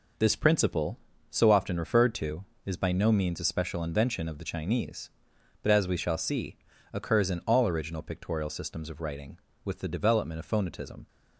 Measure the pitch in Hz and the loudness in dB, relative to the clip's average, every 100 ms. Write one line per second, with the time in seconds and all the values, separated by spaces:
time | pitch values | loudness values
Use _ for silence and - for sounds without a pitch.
0 | _ _ 110 - 156 165 98 82 78 113 | _ _ 2 4 2 4 0 0 -2 -6
1 | _ _ _ - 113 101 - 87 82 117 | _ _ _ 4 6 6 4 -4 2 4
2 | 123 - 76 78 98 _ - 90 90 92 | 4 0 -4 -6 -10 _ -6 -2 0 2
3 | 107 107 90 87 85 - 90 87 85 85 | 4 2 0 -2 -4 -2 -2 -2 -2 0
4 | 123 - 82 76 80 80 80 123 82 - | 0 -2 -6 -6 -8 -6 -2 -2 -2 -10
5 | - _ _ _ _ _ 107 107 92 90 | -16 _ _ _ _ _ 4 4 4 -2
6 | - 82 - 143 85 - _ _ _ 104 | 0 -2 -2 -4 -6 -12 _ _ _ -10
7 | - 110 92 87 - 120 110 82 80 82 | 0 2 2 -2 2 2 2 0 -2 -8
8 | - 82 - 80 76 - 78 85 78 76 | -8 -10 -4 -4 -2 -6 -8 -8 -8 -6
9 | 78 71 71 87 _ _ 98 - 92 80 | -6 -6 -12 -16 _ _ -8 -4 -4 0
10 | 104 113 73 80 - 110 92 - 69 - | 2 2 0 -6 -2 -2 -2 -6 -10 -10
11 | - _ _ | -16 _ _